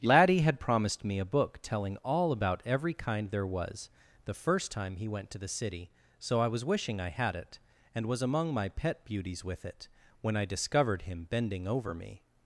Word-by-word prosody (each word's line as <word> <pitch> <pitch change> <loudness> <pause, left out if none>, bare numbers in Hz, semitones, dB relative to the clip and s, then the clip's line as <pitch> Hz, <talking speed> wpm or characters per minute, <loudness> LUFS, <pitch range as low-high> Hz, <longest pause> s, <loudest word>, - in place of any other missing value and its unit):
Laddie 180 +9 +10
had 155 -4 +4
promised 110 -3 +1
me 100 -1 -1
a 95 - -1
book 140 +10 +1
telling 100 -4 -3
all 170 - +2
about 100 -8 0
every 135 +8 +1
kind 105 -7 -3
there 100 -1 -1
was, 95 -2 -5 0.4
the - - -4
first 180 +4 +1
time 95 -3 -5
he 110 +5 -6
went 105 -2 -6
to - - -9
the 100 -1 -8
city, 90 -5 -5 0.3
so 120 - +1
I 120 - +5
was 120 +1 -2
wishing 175 - 0
I 90 -1 -3
had 80 - -1
it, - - -11 0.3
and 115 -1 -3
was 125 +1 0
among 155 +5 +2
my 105 -8 0
pet 160 +10 -3
beauties 95 -6 -5
with 90 -1 -7
it, - - -11 0.3
when 110 -1 0
I 105 -1 +1
discovered 100 - +2
him 85 -3 -9
bending 100 -5 -1
over 120 -4 -1
me. 85 -6 -13
110 Hz, 205 wpm, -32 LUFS, 95-130 Hz, 0.4 s, Laddie